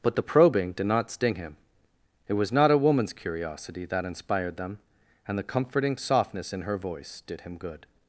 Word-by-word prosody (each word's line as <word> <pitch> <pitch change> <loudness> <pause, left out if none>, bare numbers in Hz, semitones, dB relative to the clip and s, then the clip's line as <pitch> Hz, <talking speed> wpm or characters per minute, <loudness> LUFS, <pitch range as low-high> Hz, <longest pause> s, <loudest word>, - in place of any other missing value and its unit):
But 120 - 0
the - - 0
probing 105 - +5
did 95 +2 -3
not 115 +2 +1
sting 120 -3 0
him; 80 -5 -12 0.7
it 100 - -3
was 105 +2 -1
not 150 +1 +7
a 145 - +7
woman's 140 -7 +3
curiosity 85 +2 -8
that 90 +1 -3
inspired 90 0 -4
them, 95 +3 -9 0.5
and 100 0 -4
the 100 - -4
comforting 135 +3 -1
softness - - 0
in 95 - -6
her 105 +2 -4
voice 90 -3 -10
did - - -10
him 85 0 -13
good. 80 -2 -12
100 Hz, 195 wpm, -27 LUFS, 90-125 Hz, 0.7 s, not